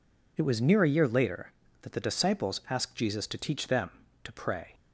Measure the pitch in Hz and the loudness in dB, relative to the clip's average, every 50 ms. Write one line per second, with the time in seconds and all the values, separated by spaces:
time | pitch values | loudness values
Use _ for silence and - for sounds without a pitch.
0 | _ _ _ _ _ _ _ - 156 143 120 110 120 143 202 220 185 147 139 165 | _ _ _ _ _ _ _ -2 0 0 2 2 4 4 6 6 6 4 4 4
1 | 160 120 110 131 131 95 87 85 - - _ _ _ _ _ _ - 113 - 113 | 2 4 4 2 2 2 -2 -8 -12 -18 _ _ _ _ _ _ -20 -8 -6 -4
2 | 98 113 - - - - - - 110 95 92 - - - 131 123 - - - - | -2 -2 -2 0 0 0 0 0 -2 -4 -4 -6 -6 -4 -4 -4 -4 -6 -4 -4
3 | 117 104 101 107 - - - - - - 151 - - - 131 123 95 85 - - | -2 -2 -2 -4 -6 -8 -8 -8 -4 -4 -4 -4 -2 -2 0 -2 -2 -4 -10 -20
4 | - _ _ _ _ - - - - - 98 85 82 - - _ _ _ | -20 _ _ _ _ -18 -16 -6 -4 -4 -4 -4 -8 -14 -20 _ _ _